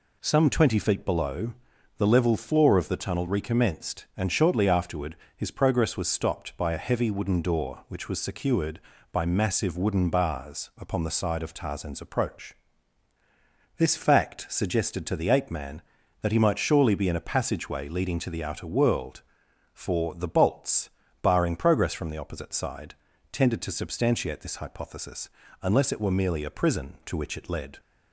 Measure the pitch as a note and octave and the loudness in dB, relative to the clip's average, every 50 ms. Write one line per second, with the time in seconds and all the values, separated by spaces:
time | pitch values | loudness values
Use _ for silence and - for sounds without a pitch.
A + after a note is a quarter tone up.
0 | _ _ _ _ - - - D3+ D#3+ C#3 - - D#3+ C3 A2+ G#2 - - G2+ - | _ _ _ _ -4 2 4 6 6 4 6 6 4 6 6 4 2 2 0 2
1 | - - F2+ E2 D2+ C#2 C2+ D#2 G#2 A#2+ - - _ _ _ _ _ _ _ _ | 0 -2 0 0 0 -2 -2 -4 -6 -6 -8 -12 _ _ _ _ _ _ _ _
2 | G#2 G#2 A#2 B2+ A#2+ A#2+ A2+ G2+ - - D#3 D#3 D3+ C3+ G#2 F#2 D#2+ - F#2 - | 2 4 4 4 4 4 2 0 0 0 2 6 6 6 6 6 4 2 -4 -4
3 | - G2 F2 F2 F2+ E2+ G2 G#2 - - A#2 A#2+ B2 G2 D#2 - - - - - | -2 -2 -2 -2 0 0 -2 -2 -2 0 2 2 2 2 0 -2 -10 -12 -12 -12
4 | - _ _ - G#2 F#2+ - - D3+ F3 E3 A#2 G2+ G2 F2+ F2+ F2 - - D#2 | -16 _ _ -4 -2 -2 2 2 2 2 4 4 4 4 4 2 2 -2 -6 -6
5 | C#2+ D#2 - - - _ _ _ G#2 - - - C3+ C3 B2 B2 A2+ G2+ - - | -6 -8 -10 -12 -20 _ _ _ -8 -8 0 2 2 4 4 2 0 0 0 -4
6 | F2 - - - - G2+ - - - - - - F2+ E2 E2 D#2+ - - B2 A2+ | -4 -4 -4 -2 -2 -2 -2 -2 -10 -18 -6 -2 -2 -2 -2 -2 0 -2 0 0
7 | A#2+ A2 G2+ G2 F#2+ F#2 F#2 F2 D#2+ F2+ E2+ D#2+ C#2 C2 C2 - - _ F#2+ E2 | 0 -2 0 -2 0 0 0 0 2 0 0 0 -2 -4 -8 -12 -14 _ -12 -12
8 | - - F#2+ - - - F#2 - - C3+ B2+ F#2 D#2 D#2 D#2 - _ - - - | -6 -6 -6 -6 -6 -8 -10 -4 -2 0 0 0 0 -2 -6 -10 _ -20 -20 -20
9 | _ _ - F2 E2+ F2 F2 G2 G#2+ G#2 - - A2 F#2 D#2+ F2 F#2+ G#2+ G2+ F#2+ | _ _ -2 -2 0 2 2 2 2 0 0 -2 -2 -2 -2 0 -2 0 2 2
10 | F2+ F2 E2+ F2+ F2+ E2 D2 B1+ C2+ D2 D2 - - - _ - G2 - - F2+ | 0 2 2 2 2 0 -2 -6 -8 -12 -12 -14 -14 -14 _ -16 -8 -4 -4 -2
11 | E2 D#2+ - - F#2 F2 E2 E2 D#2+ D#2 - - - D#2 D2 C#2+ - D2+ C#2 - | -2 -2 -4 -4 -2 -2 -2 -2 -4 -6 -8 -8 -6 -6 -6 -6 -8 -10 -10 -10
12 | E2 _ - A#2+ G#2 - - - - - - _ _ _ _ _ _ _ _ _ | -12 _ -2 -2 -2 -2 -4 -14 -18 -20 -20 _ _ _ _ _ _ _ _ _
13 | _ _ _ _ _ _ _ _ _ _ _ _ _ _ _ - E3 D#3 - - | _ _ _ _ _ _ _ _ _ _ _ _ _ _ _ 0 0 0 0 -2
14 | - D3+ D3 A2+ D#2 - - - - - - - G#2+ F2+ - A#2 - - - G2 | 2 4 4 4 4 0 -10 -16 -14 -10 -6 -4 -4 0 0 0 0 0 -6 -8
15 | E2 - G2 D#2 E2 F#2+ B2 C#3 - - E2+ D2+ C#2+ C#2 C#2+ E2 _ _ _ _ | -4 -4 -4 -2 2 2 2 2 2 -2 -8 -8 -8 -8 -10 -14 _ _ _ _
16 | _ _ _ _ - G#2 G#2+ A2+ A2 G#2+ G2+ - - - D3+ D3 C#3 A#2 G2+ F2 | _ _ _ _ -2 0 2 4 4 4 2 0 0 2 4 4 6 4 4 2
17 | G2 F#2 E2+ E2+ - - - C3+ A#2 - A2+ E2+ - - D2 C#2 C#2+ C#2+ E2 F2+ | 2 0 0 -2 -4 -2 -2 -2 0 0 -4 -4 -4 -6 -6 -6 -6 -4 -4 -4
18 | F#2 F2+ E2+ E2 - F#2 E2 E2 D#2 D2+ D2+ - - E2 F2+ B2+ D3 B2+ F2 C#2 | -2 -2 -2 -4 -4 -6 -6 -6 -6 -6 -6 -8 -8 -4 0 2 2 2 2 0
19 | B1+ C2 - - _ _ _ _ _ _ _ _ _ _ _ - - - F2+ E2+ | -4 -8 -16 -20 _ _ _ _ _ _ _ _ _ _ _ -10 -4 -2 0 0
20 | E2 E2 D#2 E2+ E2+ E2 - E3 D3 - - - - - - - - - _ _ | 0 -2 -2 -6 -8 -2 4 4 4 4 2 -4 -8 -6 -6 -6 -6 -8 _ _
21 | _ _ _ _ - G2 F2+ F2+ F2 F2 E2+ - - E3+ E3 A#2+ F#2+ D#2+ - - | _ _ _ _ 2 4 4 4 4 2 0 2 2 2 4 4 2 0 0 -6
22 | - D#2+ D#2 D2+ C#2+ - - - - _ - - - D2 C2+ C#2+ D2+ - - _ | -6 -6 -6 -8 -10 -10 -12 -12 -12 _ -8 -6 -6 -6 -8 -10 -14 -16 -18 _
23 | _ _ _ _ _ _ - - C3+ B2 A2+ F#2 - - - - F2+ - - - | _ _ _ _ _ _ 0 2 2 2 2 0 -4 -8 -6 -6 -6 -8 -2 0
24 | A#2+ A#2 A#2+ - - E2 D2+ - - - - - F2 D2 _ - D#2+ - - - | 0 2 2 0 -2 -6 -6 -6 -10 -14 -10 -10 -10 -10 _ -10 -12 -10 -10 -14
25 | - - - - - - _ _ - - - _ - F#2 G2+ B2+ C#3 - - - | -12 -12 -12 -14 -14 -16 _ _ -20 -20 -20 _ 0 2 2 2 2 0 -2 -2
26 | G#2 G2 F#2 F#2+ F#2+ F#2 E2+ D2+ D2 D2 - - - E3 A#2+ E2+ C2+ C2+ - - | 0 0 2 2 2 0 0 -2 -4 -6 -4 0 0 0 0 0 -6 -8 -14 -16
27 | _ - F2+ D#2+ D2+ - - - - - E2+ D#2 C#2+ C#2+ C#2 - _ _ _ _ | _ -6 -4 -4 -4 -6 -8 -12 -8 -6 -6 -6 -6 -8 -14 -20 _ _ _ _
28 | _ _ | _ _